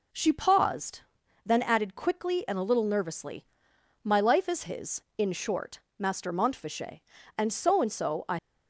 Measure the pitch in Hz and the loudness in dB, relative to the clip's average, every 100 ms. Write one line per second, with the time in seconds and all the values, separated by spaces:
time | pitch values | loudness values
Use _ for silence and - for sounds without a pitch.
0 | _ - 320 302 - 392 - - - - | _ 0 0 2 4 4 4 0 -10 -14
1 | _ _ _ _ - 233 240 226 208 - | _ _ _ _ 2 2 4 0 0 -2
2 | - - 359 359 - 190 190 247 214 208 | -2 -2 -2 -2 -2 -2 2 2 2 0
3 | 165 - 143 - _ _ _ _ _ _ | -2 -8 -10 -12 _ _ _ _ _ _
4 | 208 208 208 311 370 349 165 - - - | 0 4 6 4 2 -6 -6 -8 -8 -12
5 | _ - 202 175 - 87 - - _ _ | _ -2 -2 -2 -4 -4 -6 -16 _ _
6 | 190 185 180 175 233 269 156 - 90 - | -4 -4 -4 0 0 -2 -10 -8 -10 -12
7 | _ - - - 220 - 349 392 226 - | _ -20 -12 -2 -2 0 2 4 2 0
8 | 151 151 - 170 _ _ | -2 -2 -4 -6 _ _